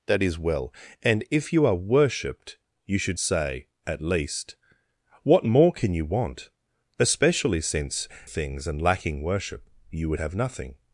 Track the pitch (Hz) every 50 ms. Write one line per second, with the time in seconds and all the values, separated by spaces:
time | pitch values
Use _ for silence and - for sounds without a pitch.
0 | _ - 104 98 98 92 80 82 80 82 80 69 64 - - - - - - _
1 | - 123 110 107 - _ 147 151 147 - - 160 147 123 98 87 92 98 120 143
2 | 151 127 - - - 69 60 _ _ - - _ _ _ _ _ _ - 98 98
3 | - - 87 - - - 92 82 76 69 65 65 - _ _ _ _ - 78 73
4 | 78 82 92 85 73 - - - - - - _ _ _ _ _ _ _ _ _
5 | _ _ _ - _ 135 165 190 - 113 110 139 160 175 - - - 101 87 82
6 | 78 76 95 120 120 73 64 - - _ _ _ _ _ _ _ _ _ _ -
7 | 131 - - - 139 165 175 - - 131 92 80 78 - - 76 73 67 - -
8 | - - - - - - - - 76 69 67 71 69 80 76 73 80 87 92 92
9 | - 82 76 69 73 85 98 101 - - - 58 - _ _ - _ - 80 80
10 | 80 78 78 73 76 76 90 101 127 127 - - 67 65 64 _ _ _